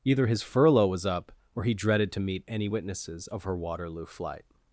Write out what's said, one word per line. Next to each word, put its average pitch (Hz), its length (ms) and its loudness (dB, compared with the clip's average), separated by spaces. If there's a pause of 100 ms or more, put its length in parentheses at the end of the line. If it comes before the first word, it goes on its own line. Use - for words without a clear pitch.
Either 131 240 4
his 110 140 2
furlough 127 460 6
was 92 180 -2
up, 90 260 -2 (240)
or - 80 -6
he 120 100 2
dreaded 104 380 2
to - 80 -6
meet 95 280 -4
any 107 200 -4
witnesses 92 600 -6
of 98 160 -8
her 92 140 -4
Waterloo 82 480 -6
flight. 73 400 -10 (280)